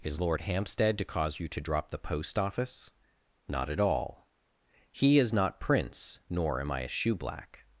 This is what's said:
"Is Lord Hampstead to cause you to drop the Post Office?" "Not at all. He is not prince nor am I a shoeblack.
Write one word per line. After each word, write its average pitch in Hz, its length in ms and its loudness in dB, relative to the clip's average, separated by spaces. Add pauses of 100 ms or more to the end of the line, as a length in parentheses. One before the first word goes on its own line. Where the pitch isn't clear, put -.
"Is 76 160 -4
Lord 82 220 2
Hampstead 104 560 2
to 101 80 -2
cause 78 340 -2
you 85 80 -4
to 76 140 -4
drop 76 300 -2
the - 60 -6
Post - 420 -2
Office?" 101 520 -2 (560)
"Not 65 220 -2
at 76 100 -2
all. 87 500 0 (640)
He 143 280 6
is 120 120 2
not 101 280 2
prince - 600 0 (100)
nor 80 300 0
am 71 120 -2
I 65 100 -2
a 64 60 -6
shoeblack. - 800 -4 (140)